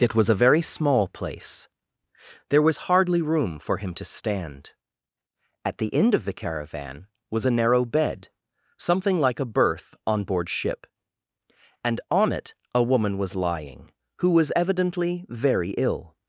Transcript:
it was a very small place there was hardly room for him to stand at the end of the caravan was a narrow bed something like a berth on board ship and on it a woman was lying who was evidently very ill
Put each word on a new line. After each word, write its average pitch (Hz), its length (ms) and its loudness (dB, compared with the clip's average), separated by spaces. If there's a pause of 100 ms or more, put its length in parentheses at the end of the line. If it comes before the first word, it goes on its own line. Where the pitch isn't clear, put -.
it 120 140 0
was 110 140 4
a 101 120 4
very 143 220 6
small 135 440 0
place - 600 -8 (840)
there 147 140 4
was 156 260 0
hardly 180 320 2
room 147 380 0
for 95 180 -2
him 92 160 -4
to - 100 -8
stand 82 720 -6 (880)
at 98 140 -4
the 110 160 -2
end 208 220 4
of 107 100 -4
the 95 80 -2
caravan 76 720 -8 (240)
was 110 160 -2
a 127 60 4
narrow 120 340 2
bed 120 440 -4 (480)
something 185 420 0
like 131 200 0
a 139 60 -2
berth 107 480 0 (140)
on 107 160 0
board 90 260 -2
ship - 380 -4 (960)
and 117 260 -2
on 185 220 2
it - 240 -6 (180)
a 123 80 4
woman 110 380 2
was 95 160 -4
lying 80 560 -4 (300)
who 180 100 2
was 165 240 4
evidently 175 720 0
very 113 440 0
ill 85 440 -2 (140)